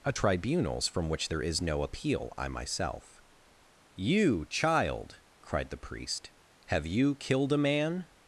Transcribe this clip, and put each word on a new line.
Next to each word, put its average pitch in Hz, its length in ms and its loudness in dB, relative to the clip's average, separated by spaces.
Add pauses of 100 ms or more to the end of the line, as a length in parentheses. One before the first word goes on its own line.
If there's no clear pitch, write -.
"A 95 100 0
tribunals 95 760 2
from 85 220 0
which 80 200 -2
there 80 120 -2
is 82 200 0
no 76 220 0
appeal 92 540 -2
I 67 120 -4
myself." - 720 -6 (720)
"You, 120 500 4
child!" 107 760 0 (200)
cried 67 300 -4
the 65 60 -8
priest. - 540 -10 (360)
"Have - 180 0
you 127 300 2
killed 139 380 0
a 147 40 4
man? 147 520 0 (180)